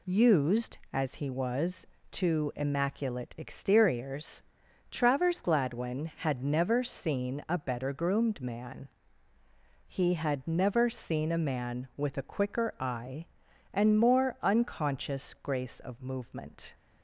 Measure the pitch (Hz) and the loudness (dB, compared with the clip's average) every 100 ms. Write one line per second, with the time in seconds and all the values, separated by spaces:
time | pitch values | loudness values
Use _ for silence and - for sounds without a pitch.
0 | - 190 240 180 143 220 226 - - 139 | 0 4 6 6 6 2 0 -10 -6 -4
1 | 135 - 143 127 127 127 175 - - - | -2 -4 -4 -2 -2 0 -2 -4 -14 -20
2 | - - 175 160 151 - 147 139 139 - | -14 -2 0 2 0 -2 -2 0 -2 -2
3 | 135 123 123 - 117 - - 214 208 120 | -4 -4 -8 -10 -10 -4 4 6 6 2
4 | 135 139 - - - _ _ _ - - | -4 -8 -8 -14 -18 _ _ _ -12 2
5 | 240 277 359 339 - 156 127 117 123 127 | 2 4 2 0 0 2 0 -4 -4 -4
6 | 160 - 160 127 135 151 175 240 247 - | -6 -2 -2 0 0 2 2 0 0 -4
7 | 160 135 127 139 - 165 - 123 135 139 | -2 -2 -2 -4 -4 -4 -2 -4 -4 -2
8 | 170 208 233 202 127 117 123 135 135 _ | 0 2 0 -2 -6 -6 -8 -10 -14 _
9 | _ _ _ _ _ - - - - - | _ _ _ _ _ -20 -20 -20 -10 0
10 | 175 170 156 143 165 165 196 233 240 - | 2 2 0 -2 0 2 2 2 0 -2
11 | - 156 156 170 151 127 120 123 131 - | -2 0 0 0 0 -2 -4 -6 -8 -4
12 | 143 139 - - 202 - 226 - 131 120 | -2 -2 -6 -2 -2 0 -4 -2 -4 -4
13 | 123 139 170 _ _ _ _ - 214 214 | -8 -10 -12 _ _ _ _ 2 4 6
14 | 233 254 262 - 208 220 240 - 151 135 | 6 4 2 0 2 2 0 -2 -2 -2
15 | - 139 - - - 131 127 - - 120 | -4 -4 -6 -6 -4 -2 -4 -8 -10 -10
16 | 131 131 123 127 73 - - - _ _ | -6 -6 -6 -10 -10 -12 -14 -14 _ _